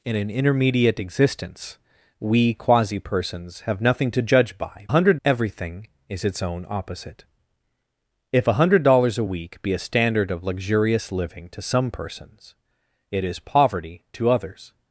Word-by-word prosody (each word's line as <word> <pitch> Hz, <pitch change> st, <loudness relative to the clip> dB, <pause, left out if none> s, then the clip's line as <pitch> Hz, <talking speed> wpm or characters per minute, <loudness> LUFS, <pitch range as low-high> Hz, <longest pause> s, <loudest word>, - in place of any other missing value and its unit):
In 120 Hz, -4 st, -4 dB
an 105 Hz, 0 st, -3 dB
intermediate 130 Hz, -3 st, +2 dB
existence, 115 Hz, +8 st, -2 dB, 0.4 s
we 115 Hz, +2 st, +2 dB
quasi 115 Hz, -3 st, +2 dB
persons 90 Hz, -1 st, -6 dB
have 110 Hz, -2 st, -5 dB
nothing 125 Hz, +2 st, +2 dB
to 125 Hz, -, 0 dB
judge 115 Hz, -4 st, +3 dB
by 100 Hz, +1 st, -11 dB
hundred 175 Hz, -, +4 dB
everything 105 Hz, -7 st, -2 dB, 0.2 s
is 95 Hz, -1 st, -8 dB
its 100 Hz, -3 st, -3 dB
own 90 Hz, -1 st, -6 dB
opposite. 95 Hz, -3 st, -9 dB, 1.1 s
If 125 Hz, -1 st, +2 dB
a -, -, +4 dB
hundred 175 Hz, +2 st, +4 dB
dollars 125 Hz, -5 st, +5 dB
a 115 Hz, -, 0 dB
week 90 Hz, -4 st, -8 dB
be 100 Hz, -, -2 dB
a 90 Hz, -, -2 dB
standard 110 Hz, 0 st, 0 dB
of 90 Hz, -2 st, -5 dB
luxurious 105 Hz, +4 st, -1 dB
living 85 Hz, -1 st, -7 dB
to 105 Hz, -, -13 dB
some 125 Hz, +4 st, 0 dB
persons, -, -, -14 dB, 0.6 s
it 95 Hz, -1 st, -3 dB
is 90 Hz, -1 st, -5 dB
poverty 90 Hz, -, 0 dB
to 120 Hz, +1 st, +1 dB
others. 125 Hz, -1 st, -3 dB
110 Hz, 155 wpm, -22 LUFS, 95-125 Hz, 1.1 s, dollars